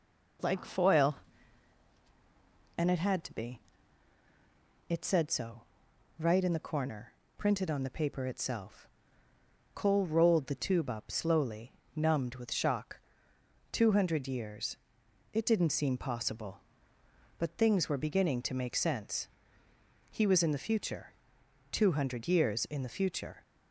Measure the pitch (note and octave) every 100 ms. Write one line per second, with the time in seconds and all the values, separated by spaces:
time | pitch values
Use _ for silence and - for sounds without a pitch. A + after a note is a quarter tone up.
0 | _ _ _ _ E3+ F#3 - - F3+ D#3+
1 | C#3 D3 - _ - _ _ _ _ _
2 | _ _ _ _ _ _ _ - F3 F3
3 | G3 F#3 - - A#2 B2+ _ _ _ _
4 | _ _ _ _ _ _ _ _ _ E3+
5 | - F3+ D#3 - A#2 A#2 _ _ _ _
6 | _ - D#3+ F#3 F#3 E3 - D3+ B2 G#2+
7 | A2 _ _ - G#3 G3+ F3 C#3+ C3 -
8 | D3+ - C3 - - A2+ F#2+ - - _
9 | _ _ _ _ _ _ _ - G3+ G3+
10 | F3+ D#3+ E3+ E3 C3+ C3+ - F#3 C3 A2
11 | - - E3 D#3+ C3 G#2+ A#2 _ _ D3+
12 | D#3+ D3+ B2 B2 A#2+ - D#3 A#2 - -
13 | _ _ _ _ _ _ _ - A3+ G3+
14 | F3+ D#3+ C3+ B2+ G#2+ G#2+ - - _ _
15 | _ _ _ A3 A3 G#3+ E3 - C#3+ B2+
16 | C#3 A#2 - A#2+ G#2 F#2 _ _ _ _
17 | _ _ - _ E3 - A3+ G3+ - C#3
18 | D3+ F#3+ F#3 B2 - B2+ B2 - E3+ B2
19 | G2+ - - _ _ _ _ _ _ _
20 | _ - G#3 F#3 E3 C#3+ - - - F2+
21 | - _ _ _ _ _ _ - G#3 D3
22 | C3+ A#2+ A2+ F3 B2+ A2 - D3 B2+ -
23 | F#3+ - D#2+ - _ _ _